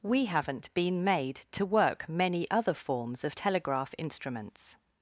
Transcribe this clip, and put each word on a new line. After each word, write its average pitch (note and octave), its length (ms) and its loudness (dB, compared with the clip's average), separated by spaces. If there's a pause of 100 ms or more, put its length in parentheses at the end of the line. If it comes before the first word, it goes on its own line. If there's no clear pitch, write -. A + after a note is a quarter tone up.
We B3+ 220 2
haven't D3 480 -2
been F3 300 2
made D3+ 320 2 (160)
to - 120 -2
work F#3+ 460 2
many F3 400 2
other G#3 240 2
forms B2 500 -2
of D3 120 -4
telegraph C#3+ 680 -2
instruments. B2 800 -6 (260)